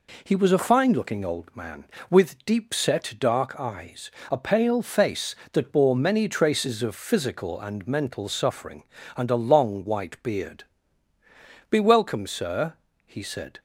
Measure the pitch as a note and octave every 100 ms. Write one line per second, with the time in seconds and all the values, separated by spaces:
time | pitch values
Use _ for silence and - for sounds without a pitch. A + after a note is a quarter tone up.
0 | - - - F#3+ F#3+ F3+ - A#3+ C4 D3+
1 | - G#2 F#2 E2+ - - E2+ D2 - -
2 | - F3+ F3+ - - A#3 G#3 - - D#3
3 | - G#2+ B2+ B2 C3+ - B2+ F#2 E2+ -
4 | - - - C3 - A3 A#3 A#3+ - -
5 | E3+ - - - - D#3+ - D3+ C3+ B2+
6 | D#3 G#3+ G#3 - D#3 C3+ C3 A2 A#2 -
7 | - G#3+ B2+ - F#2 E2+ G#2 G#2 F#2+ D3
8 | C3+ - G2+ - C3+ - D2+ D2 _ -
9 | - - B2 A#2+ A#2 D3+ A#2 G2 F#2+ G#2+
10 | F2+ - B2 G2+ D#2 - - _ _ _
11 | _ _ _ - - - _ A3 G#3 A#3
12 | - A#2 F#2+ - F2 F#2 D#3+ - _ _
13 | _ - G2 - D2 -